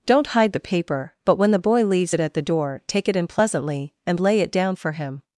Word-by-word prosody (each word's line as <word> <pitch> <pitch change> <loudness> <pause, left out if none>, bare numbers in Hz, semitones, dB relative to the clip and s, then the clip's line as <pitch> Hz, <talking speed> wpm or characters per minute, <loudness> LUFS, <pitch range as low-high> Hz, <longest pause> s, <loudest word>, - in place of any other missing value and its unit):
Don't 280 +4 +4
hide 220 -3 +3
the - - -2
paper, 165 -6 -4
but 185 - +4
when 205 +1 +4
the 200 - +4
boy 225 +5 +3
leaves 180 -3 +1
it 165 - +1
at 155 -2 -1
the 160 - -1
door, 145 -4 -2
take 200 -1 -1
it 205 - +1
in 175 -2 0
pleasantly, 150 -8 -2
and 175 0 -1
lay 200 +3 +3
it - - -2
down 185 0 0
for 160 -3 -5
him. 140 -3 -9
180 Hz, 255 wpm, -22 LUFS, 155-205 Hz, -, Don't